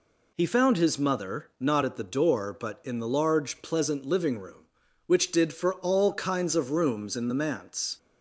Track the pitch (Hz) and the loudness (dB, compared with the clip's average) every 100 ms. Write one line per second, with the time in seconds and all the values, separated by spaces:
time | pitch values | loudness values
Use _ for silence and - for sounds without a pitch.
0 | _ _ _ - 175 240 262 185 165 139 | _ _ _ -2 0 4 4 4 2 2
1 | 143 127 95 117 - _ 131 147 131 - | 0 0 -4 -8 -10 _ 2 2 2 -4
2 | 95 127 165 123 101 98 113 101 131 120 | -4 2 4 2 -2 -6 -8 -8 -8 -6
3 | 113 139 160 160 135 - - 165 147 143 | -2 0 2 2 0 -10 -4 -2 0 -2
4 | 135 180 165 110 90 - _ _ _ _ | -2 0 0 -4 -8 -18 _ _ _ _
5 | - 180 - 170 165 - 180 185 175 190 | 0 2 2 2 0 0 -2 -2 0 2
6 | 202 196 185 185 175 156 127 156 156 107 | 2 0 -4 -2 0 0 0 0 0 0
7 | 104 120 120 131 151 120 92 - - - | -6 -4 -2 0 -2 -4 -8 -8 -8 -8
8 | _ _ | _ _